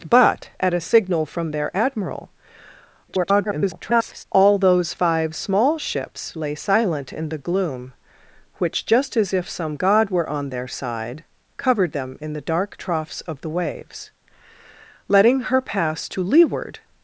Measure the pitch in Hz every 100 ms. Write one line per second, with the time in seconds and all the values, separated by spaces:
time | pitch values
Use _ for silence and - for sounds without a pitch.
0 | 151 247 180 - - _ 185 170 - 226
1 | 185 170 156 - 165 151 147 185 254 220
2 | 170 - - _ _ - - - _ _
3 | _ 190 175 202 208 156 185 - - 233
4 | - - - 196 196 202 190 180 170 -
5 | 175 165 160 160 - 196 262 320 - 139
6 | - - - 160 151 147 - 208 220 151
7 | 135 - 160 151 151 185 175 127 127 -
8 | _ _ - - _ _ 175 - - 233
9 | 277 233 202 185 175 - 156 147 185 214
10 | 214 180 160 147 143 127 127 - 127 117
11 | 113 147 _ _ _ - 254 214 175 147
12 | 131 131 156 147 139 165 196 - - 165
13 | 156 - - 151 156 165 165 117 - -
14 | - _ _ _ _ - - - - _
15 | - 196 220 262 233 262 - 208 165 156
16 | - - 180 294 302 139 - - _ _